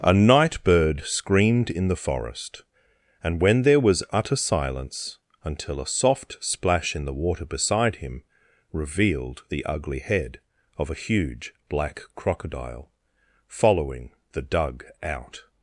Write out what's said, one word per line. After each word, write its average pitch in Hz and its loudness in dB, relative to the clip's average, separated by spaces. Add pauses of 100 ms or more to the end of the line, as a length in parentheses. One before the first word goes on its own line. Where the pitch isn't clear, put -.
A 85 4
night 123 6
bird 78 4
screamed 110 0
in 92 -2
the 90 0
forest, - -8 (580)
and 82 -2
when 110 6
there 143 6
was 98 4
utter 104 0
silence, 65 -2 (240)
until 73 -6
a 67 -6
soft - 0
splash - -2
in 76 -6
the 69 -4
water 82 -2
beside 107 0
him 64 -10 (480)
revealed 76 -2
the 76 -4
ugly 71 -4
head 85 -4 (380)
of 76 -4
a 76 -6
huge 73 -2 (160)
black 73 -4 (120)
crocodile 64 -6 (580)
following 69 0 (220)
the 78 -4
dug 67 -2 (180)
out. 69 -10 (220)